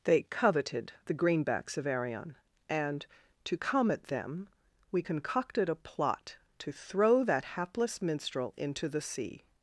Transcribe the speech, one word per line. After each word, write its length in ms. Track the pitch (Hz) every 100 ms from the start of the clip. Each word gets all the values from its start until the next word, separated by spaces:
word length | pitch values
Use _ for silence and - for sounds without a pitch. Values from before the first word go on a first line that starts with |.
They 200 | - 160
coveted 680 | - - 233 156 - 123 - - -
the 80 |
greenbacks 640 | 156 175 165 135 113 - -
of 100 | 139
Arion, 500 | 127 123 110 165 139 _ _ -
and, 360 | 156 147 147 - - _ _
to 120 | -
come 360 | 170 - 277 233
at 140 | 151
them, 440 | - 131 95 165 202 _ _ _ _
we 100 | 185
concocted 680 | 165 156 - 254 254 - 170
a 80 | 160
plot 600 | - - 143 - - - _ _
to 140 | -
throw 520 | - - 190 214 247
that 200 | 233 135
hapless 580 | - - 175 - 233 -
minstrel 520 | 175 151 - 135 123 -
into 320 | 147 139 156
the 120 | 151
sea. 440 | - - 101 - _ _